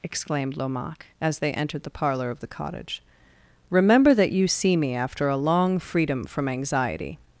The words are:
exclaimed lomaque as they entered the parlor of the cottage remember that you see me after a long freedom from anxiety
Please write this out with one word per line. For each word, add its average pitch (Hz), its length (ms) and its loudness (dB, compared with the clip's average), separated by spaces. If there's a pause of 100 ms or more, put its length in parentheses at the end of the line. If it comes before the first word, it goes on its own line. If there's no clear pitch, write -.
exclaimed 143 540 -4
lomaque 131 480 -6 (140)
as 156 180 -2
they 151 140 -2
entered 147 320 -6
the - 80 -12
parlor 131 400 -2
of - 80 -10
the - 80 -12
cottage - 560 -10 (680)
remember 233 460 6
that 196 160 4
you 185 160 2
see 185 280 2
me 143 200 0
after 127 340 -2
a 139 80 0
long 175 400 2
freedom 147 480 -2
from 139 240 -4
anxiety 127 720 -4 (200)